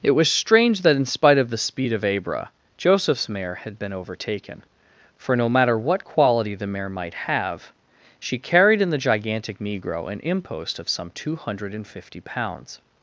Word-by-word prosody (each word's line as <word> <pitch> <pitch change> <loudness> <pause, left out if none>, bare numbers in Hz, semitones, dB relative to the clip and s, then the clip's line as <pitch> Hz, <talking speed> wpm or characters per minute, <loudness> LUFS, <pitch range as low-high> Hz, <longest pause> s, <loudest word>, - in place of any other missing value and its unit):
It - - +5
was 160 0 +5
strange 225 -2 +5
that 170 -5 +6
in 135 0 0
spite 145 +3 +5
of 130 -3 +2
the 115 - -3
speed 120 +2 -2
of 110 - -3
Abra, 100 -2 -2 0.3
Joseph's 185 -9 +2
mare 95 -4 -6
had 105 -2 -11
been 105 -2 -8
overtaken; 95 +2 -8 0.6
for 130 - 0
no 120 -1 +1
matter 125 -1 +4
what 170 - -1
quality 115 -8 +2
the 100 +1 -7
mare 100 0 -6
might 90 -3 -8
have, - - -3 0.5
she 125 - -5
carried 200 - +6
in 190 -4 +2
the 150 - +1
gigantic 110 -4 -2
Negro 95 -4 -6
an 100 - -8
impost 180 +3 -5
of - - -12
some 85 - -2
two 155 +1 -5
hundred 100 -8 -8
and 105 -1 -10
fifty - - -16
pounds. - - -8
115 Hz, 185 wpm, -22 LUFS, 100-150 Hz, 0.6 s, that